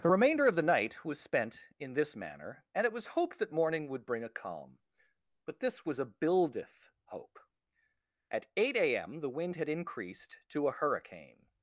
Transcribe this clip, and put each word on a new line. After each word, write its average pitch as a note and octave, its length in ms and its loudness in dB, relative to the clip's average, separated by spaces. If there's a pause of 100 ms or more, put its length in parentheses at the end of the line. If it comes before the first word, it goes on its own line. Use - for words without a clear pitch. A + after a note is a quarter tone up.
The E3+ 80 4
remainder C4+ 400 6
of G#3 80 6
the D#3+ 80 4
night C3 420 2
was D3+ 140 -4
spent - 520 -2 (100)
in C3 140 -10
this D3 200 2
manner, D#2 480 -10 (100)
and G#3+ 140 2
it A3 60 0
was A#3 260 -4
hoped E4+ 220 -2
that - 100 -2
morning D#3+ 380 0
would C3 180 -6
bring A#2 160 -2
a A2+ 60 -8
calm. C#2+ 500 -12 (680)
But - 140 -10
this - 260 -4
was C#3 140 -2
a C#3 60 0
buildeth D3+ 880 0 (160)
hope. - 300 -14 (920)
At A2+ 160 -4 (100)
eight B3 200 2
A D3 200 4
M G2 220 -4
the C#3+ 120 -2
wind E3+ 260 -4
had D#3 120 -2
increased D3+ 680 -6 (140)
to C#3+ 180 0
a C3 40 0
hurricane. F#2+ 760 -4 (140)